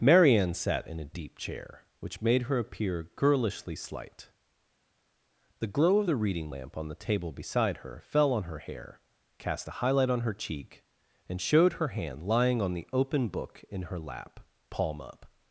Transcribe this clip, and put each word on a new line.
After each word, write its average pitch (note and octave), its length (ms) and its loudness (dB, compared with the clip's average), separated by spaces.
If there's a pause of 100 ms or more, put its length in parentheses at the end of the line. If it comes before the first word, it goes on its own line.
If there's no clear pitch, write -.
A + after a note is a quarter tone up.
Marianne A#2+ 520 8
sat - 320 -2
in E2 120 -6
a D#2 60 -6
deep D2 320 -12
chair - 480 -10 (140)
which - 240 -8
made B2 200 4
her B2+ 140 0
appear F#2 580 -2
girlishly B2+ 600 0
slight. - 540 -12 (1300)
The A#2 60 -2
glow E3 340 2
of G#3 80 -2
the D#3+ 100 2
reading F2+ 340 0
lamp C#2 300 -8
on D#2 100 -4
the D2+ 160 -8
table F2 300 -2
beside G2+ 460 -2
her B1 240 -14
fell D3 320 2
on G#2 80 0
her D#2+ 160 -8
hair, C2 420 -12 (380)
cast - 280 -4
a - 120 -10
highlight C3 320 2
on A#2+ 100 0
her A#2 140 -2
cheek, - 500 -10 (420)
and F2+ 140 -4
showed E3+ 340 4
her D3+ 140 -4
hand D#2+ 340 -6
lying A#2+ 380 2
on F2+ 140 0
the F2 180 -4
open C3 360 0
book D2+ 420 -6
in F#2 140 -4
her F2 140 -4
lap, C2+ 420 -10 (280)
palm D#2 320 -4
up. - 240 -16 (260)